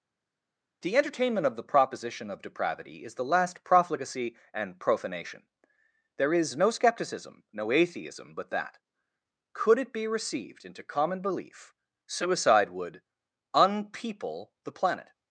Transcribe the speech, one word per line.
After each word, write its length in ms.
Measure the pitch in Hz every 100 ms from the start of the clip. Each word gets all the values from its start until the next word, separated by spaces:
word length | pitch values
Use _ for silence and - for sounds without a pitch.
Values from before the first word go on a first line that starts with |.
| _ _ _ _ _ _ _ _
The 140 | 180 240
entertainment 500 | 294 - 254 214 143
of 80 |
the 80 | 113
proposition 640 | - 143 131 123 117 - 107
of 140 | 92
depravity 640 | - - 90 80 82 80
is 100 | -
the 100 | -
last 380 | 127 175 180 -
profligacy 720 | - 180 170 147 131 131 120 - _
and 280 | 104 101 90
profanation. 640 | - 110 101 90 78 - _ _ _ _ _ _ _ -
There 160 | 139
is 240 | 170 151 123
no 140 | 202
skepticism, 760 | 220 240 233 165 98 - - _
no 180 | 101 107
atheism 640 | 139 170 113 76 - 73
but 160 | 80 90
that. 300 | 98 71 _ _ _ _ _ _ _ _
Could 240 | - 214 226
it 160 | 269
be 140 | 220 220
received 580 | 220 - 143 95 -
into 160 | 92 92
common 400 | - 143 160 185
belief, 520 | 196 151 - - - _ _ _ _
suicide 640 | - 180 175 135 107 92
would 320 | 90 87 87 _ _ _ _ _
unpeople 1000 | 139 185 208 208 - 233 208 85 80 104 _
the 80 | -
planet. 400 | - 185 110 - _ _